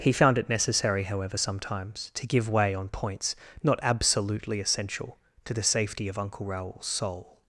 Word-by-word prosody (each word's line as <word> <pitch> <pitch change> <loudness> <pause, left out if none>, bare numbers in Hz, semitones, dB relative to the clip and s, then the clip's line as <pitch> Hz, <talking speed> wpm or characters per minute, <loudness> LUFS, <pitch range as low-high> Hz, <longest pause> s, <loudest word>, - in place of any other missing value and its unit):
He 135 - +5
found 130 -1 +6
it 115 - -3
necessary, 110 -3 +3
however, 95 0 -5
sometimes 100 0 -4
to 135 - -4
give 120 -3 +2
way 105 -3 +3
on 95 0 -5
points 100 0 -3 0.3
not - - +4
absolutely 105 -2 +2
essential 100 0 -1 0.3
to 125 - -4
the 110 - -3
safety 105 +1 +2
of 95 +2 -6
Uncle 100 +1 -6
Raoul's 95 -2 -7
soul. 90 -1 -4
105 Hz, 170 wpm, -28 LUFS, 100-110 Hz, 0.3 s, found